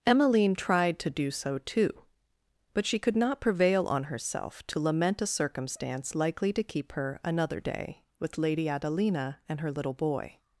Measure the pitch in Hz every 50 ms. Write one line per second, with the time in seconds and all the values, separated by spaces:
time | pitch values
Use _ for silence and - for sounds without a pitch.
0 | _ 240 240 269 294 269 233 220 208 196 190 - - - 185 180 175 175 165 -
1 | - 160 139 - 143 139 139 - - 139 139 135 _ - - 226 208 - - -
2 | - _ _ _ _ _ _ _ _ _ _ _ _ _ _ 208 208 - - 214
3 | - 240 214 220 233 247 277 - - 233 196 175 180 185 190 190 180 - - 139
4 | 135 147 151 117 - - - - 50 - - - - - - 160 151 156 156 160
5 | 170 185 208 - 214 202 - - 151 139 _ 131 131 131 - - 135 127 127 131
6 | 135 - - 156 156 165 165 - 196 196 202 226 214 - - 151 139 _ - 151
7 | 139 135 139 - - 170 165 165 160 156 160 - - - - - - - - _
8 | _ _ _ _ - 156 - - 156 156 156 160 160 156 143 143 156 151 156 175
9 | 214 214 185 147 131 135 143 _ _ - 160 147 160 151 139 151 143 139 135 -
10 | 160 156 143 127 - - - _ _ _ _ _